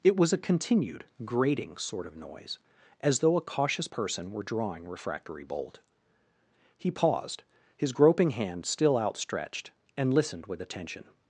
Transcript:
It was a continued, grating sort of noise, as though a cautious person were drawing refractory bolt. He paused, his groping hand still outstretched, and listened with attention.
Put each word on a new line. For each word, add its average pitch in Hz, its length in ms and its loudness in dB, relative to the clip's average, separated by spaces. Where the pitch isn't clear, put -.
It 190 140 8
was 170 160 4
a 185 40 2
continued, 180 680 0
grating 120 540 0
sort 90 300 -8
of 78 80 -16
noise, 78 420 -14
as 139 180 2
though 165 180 4
a 165 40 0
cautious - 460 -2
person 95 460 -6
were 104 120 -8
drawing 95 440 -4
refractory 80 560 -8
bolt. 69 380 -8
He 180 140 -2
paused, 151 520 -2
his 139 160 -2
groping 160 400 6
hand 95 360 -4
still 143 320 2
outstretched, - 720 -4
and 131 160 0
listened 131 340 0
with 87 140 -8
attention. 90 440 -10